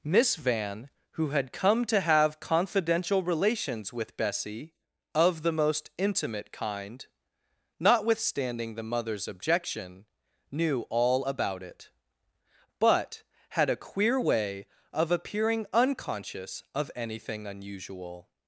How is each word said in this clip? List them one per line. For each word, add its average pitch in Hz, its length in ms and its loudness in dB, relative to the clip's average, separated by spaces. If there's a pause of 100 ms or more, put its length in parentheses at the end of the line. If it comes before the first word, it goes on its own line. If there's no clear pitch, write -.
Miss 202 320 4
Van, 113 540 -2 (220)
who 160 180 -2
had 139 240 -2
come 226 320 2
to 214 140 2
have 156 400 4
confidential 180 800 2
relations 165 720 -2
with 117 240 -6
Bessie, 110 560 -4 (400)
of 165 300 4
the 165 80 2
most 151 460 0
intimate 147 540 -2
kind, 104 540 -6 (760)
notwithstanding 147 960 2
the 110 100 -6
mother's 113 440 -4
objection, 101 800 -4 (440)
knew 147 400 0
all 123 360 2
about 113 360 -2
it, - 300 -16 (880)
but 190 420 4 (280)
had 147 200 2
a 127 60 2
queer 226 440 0
way 110 500 0 (260)
of 156 180 0
appearing 220 600 0
unconscious 120 920 -2 (100)
of 139 220 -4
anything 110 500 -6
unusual. 95 840 -10 (200)